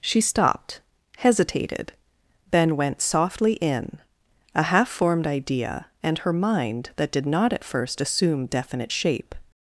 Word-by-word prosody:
She 225 - +2
stopped, 220 - +2 0.4
hesitated, 235 -7 +1 0.6
then 165 -3 +4
went 140 -2 -1
softly 190 +7 +2
in, 145 - -3 0.6
a 155 - +4
half 185 +9 +4
formed 170 -2 +1
idea 135 -4 -3 0.2
and 160 0 0
her 175 - -1
mind 170 - -1
that 150 - -1
did 140 0 -2
not 180 +12 +2
at - - -4
first 125 +1 -4
assume 145 -3 +1
definite 125 -2 -4
shape. - - -1
160 Hz, 135 wpm, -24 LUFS, 135-180 Hz, 0.6 s, then